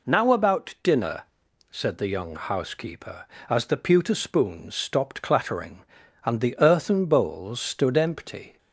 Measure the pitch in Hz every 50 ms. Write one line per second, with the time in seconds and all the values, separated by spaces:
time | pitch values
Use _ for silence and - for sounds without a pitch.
0 | _ 127 139 202 226 254 254 214 208 202 196 165 - - - _ _ 180 156 123
1 | 95 80 76 - - _ _ _ _ _ _ _ _ _ - - - 110 90 87
2 | 107 98 98 95 90 82 80 80 - - 104 92 82 - - - - - - -
3 | - - 92 95 - _ - - - - 123 120 - - 147 - - - 175 180
4 | 170 - 214 - - - - 165 123 98 85 82 - - - - - - - 139
5 | 139 135 - - - - 151 123 - - 104 87 85 85 80 - - _ _ -
6 | - _ _ _ - 120 120 110 123 120 - - 151 156 180 165 - - 202 190
7 | 190 156 156 135 101 78 78 85 92 101 120 120 - - - - 143 127 127 156
8 | 160 170 160 - - - - 98 - - _ _ _ _